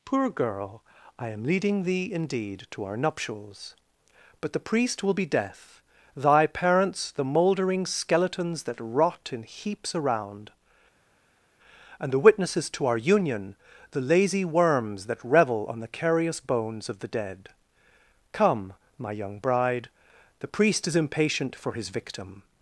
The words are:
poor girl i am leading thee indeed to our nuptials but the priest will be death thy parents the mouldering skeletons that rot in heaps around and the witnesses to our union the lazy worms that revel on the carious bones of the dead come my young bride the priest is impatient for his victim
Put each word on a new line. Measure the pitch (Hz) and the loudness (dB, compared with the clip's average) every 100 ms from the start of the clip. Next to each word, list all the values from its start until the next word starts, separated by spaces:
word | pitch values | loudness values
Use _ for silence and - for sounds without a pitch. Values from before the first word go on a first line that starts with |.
poor | - 269 262 | 0 0 0
girl | - 120 98 98 113 _ - - - | 0 -2 -2 -8 -10 _ -20 -20 -10
i | 117 | -8
am | 107 | -4
leading | 120 190 202 202 | 0 0 2 0
thee | 180 185 185 | 0 -2 -4
indeed | 175 156 127 101 98 - | -4 -4 -4 -4 -8 -12
to | - | -10
our | 98 107 | -6 -2
nuptials | 151 - - 107 104 - - - _ _ _ _ - _ | -2 -2 -10 -10 -14 -18 -20 -20 _ _ _ _ -20 _
but | 151 | -6
the | - | -4
priest | - 220 247 - | 0 0 0 0
will | 196 | 0
be | 190 | 0
death | 170 131 98 - - - _ _ _ | 2 0 0 -12 -20 -20 _ _ _
thy | - 143 147 156 | 0 6 6 6
parents | - 180 180 196 - - | 2 2 4 2 -2 -8
the | - | -4
mouldering | 135 151 180 190 185 185 | 0 4 4 2 0 -2
skeletons | 180 - - 165 180 - 175 165 | -2 -6 2 2 2 -2 -4 -4
that | - 120 | -6 -8
rot | 113 123 165 - - | -2 2 2 2 -10
in | 120 | -10
heaps | 110 - 208 208 - | -10 -8 -8 -6 -6
around | 170 139 113 101 104 104 _ _ _ _ _ _ _ _ _ _ _ - - - - | -2 0 -2 -4 -12 -18 _ _ _ _ _ _ _ _ _ _ _ -20 -20 -20 -8
and | 143 | -2
the | 135 | 6
witnesses | 196 208 180 175 - | 6 6 -2 -2 -4
to | - 139 | -2 0
our | 117 | 2
union | 123 208 165 110 98 101 _ - - | 2 2 2 -4 -6 -14 _ -20 -8
the | 143 | -6
lazy | 131 175 196 196 | 2 4 4 0
worms | 180 160 175 139 110 98 104 | 0 2 4 2 0 -8 -6
that | 120 | -8
revel | 120 156 143 113 - | 4 6 6 2 -2
on | 113 | -8
the | 113 | -10
carious | - 165 165 165 156 | -4 0 2 0 -4
bones | - 123 110 110 - | -2 0 0 -6 -8
of | 101 | -8
the | 110 | -6
dead | 120 101 95 - _ _ _ _ _ _ _ _ | -6 -6 -10 -18 _ _ _ _ _ _ _ _
come | - 202 120 95 - _ - | 2 2 2 -4 -14 _ -12
my | 113 | -8
young | 107 101 101 | -6 -8 -4
bride | 131 123 123 123 117 _ _ - _ _ | 0 2 2 -2 -8 _ _ -20 _ _
the | - | -10
priest | - 214 - - | 2 2 2 0
is | 165 | 0
impatient | 151 - 156 - 135 | 0 0 0 0 -4
for | - 127 | -4 -8
his | 117 95 | -6 -6
victim | 95 - - 95 98 _ _ | -8 -8 -14 -14 -16 _ _